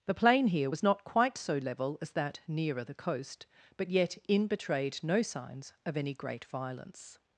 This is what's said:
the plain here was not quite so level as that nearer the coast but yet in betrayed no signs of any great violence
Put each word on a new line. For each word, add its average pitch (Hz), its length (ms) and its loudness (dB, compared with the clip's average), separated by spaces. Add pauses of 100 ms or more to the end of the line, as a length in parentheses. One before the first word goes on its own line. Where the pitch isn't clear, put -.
the 196 60 0
plain 247 340 6
here 147 240 2
was 151 140 -2
not 202 220 4
quite 247 320 2
so 156 220 -2
level 131 420 -4
as 156 120 -10
that 147 340 -4
nearer 151 380 -2
the 143 100 -12
coast - 520 -6 (300)
but 185 140 -6
yet 180 260 2 (120)
in 202 180 4
betrayed 139 560 -2
no 185 200 2
signs 127 500 -8 (120)
of 151 120 -4
any 139 180 -2
great 120 300 -8
violence - 760 -10 (200)